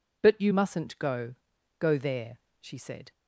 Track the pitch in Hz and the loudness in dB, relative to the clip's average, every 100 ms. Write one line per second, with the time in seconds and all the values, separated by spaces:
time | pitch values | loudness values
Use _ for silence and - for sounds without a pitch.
0 | _ _ 214 214 202 190 196 170 147 - | _ _ 4 6 2 2 0 -4 -8 -6
1 | 147 123 117 127 _ _ _ _ 160 147 | -4 -4 -8 -14 _ _ _ _ 0 0
2 | 139 127 113 120 _ _ - 131 - 123 | 0 -6 -8 -16 _ _ -16 -14 -12 -14
3 | 131 _ | -16 _